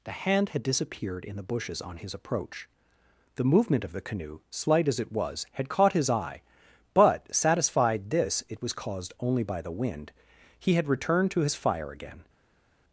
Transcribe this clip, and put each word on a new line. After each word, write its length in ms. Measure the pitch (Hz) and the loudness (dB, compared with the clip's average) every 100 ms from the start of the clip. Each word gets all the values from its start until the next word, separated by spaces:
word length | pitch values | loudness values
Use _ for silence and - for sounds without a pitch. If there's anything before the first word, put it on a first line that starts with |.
The 80 | - | -12
hand 380 | 95 190 196 202 | -6 0 2 0
had 140 | 123 | -2
disappeared 600 | 135 131 - - 101 92 | -2 -2 -4 -6 -6 -6
in 120 | - 92 | -8 -10
the 80 | |
bushes 380 | 95 117 - 85 | -4 -4 -4 -8
on 160 | 90 85 | -10 -10
his 160 | 98 | -10
approach. 540 | - - 110 82 - - _ _ _ _ _ _ - | -12 -4 -4 -4 -14 -18 _ _ _ _ _ _ -2
The 80 | |
movement 400 | 131 175 233 135 | 4 4 4 0
of 80 | 82 | 0
the 100 | 95 | -8
canoe, 380 | - 104 76 78 _ | -6 -6 -6 -12 _
slight 380 | - - 160 151 | -6 2 4 4
as 120 | 120 | 0
it 120 | 110 | -2
was, 340 | 110 78 69 - | -4 -4 -6 -10
had 160 | - 135 | -8 -4
caught 240 | - 196 | 4 4
his 180 | 175 131 | 4 2
eye, 320 | 113 80 67 _ _ _ _ _ | 0 -2 -10 _ _ _ _ _
but, 400 | 185 202 85 - | 6 6 6 -4
satisfied 760 | - 156 170 - 147 120 113 101 | 0 2 2 2 4 4 2 0
this 340 | 160 98 - - | 0 0 -4 -6
it 120 | 107 | -8
was 120 | 120 | -6
caused 400 | - 117 95 92 - | -6 -6 -8 -10 -6
only 240 | 123 127 | -2 0
by 180 | 104 90 | -2 -4
the 100 | 85 | -6
wind, 400 | 87 123 73 73 _ _ _ - _ | -4 -4 -6 -12 _ _ _ -20 _
he 160 | - | 2
had 140 | 170 143 | 2 2
returned 440 | 135 - 170 190 | 0 2 2 2
to 80 | 180 | 2
his 160 | 147 - | 0 0
fire 360 | - 82 73 | -2 -2 -6
again. 320 | 69 73 80 - _ _ _ _ _ _ | -10 -14 -14 -20 _ _ _ _ _ _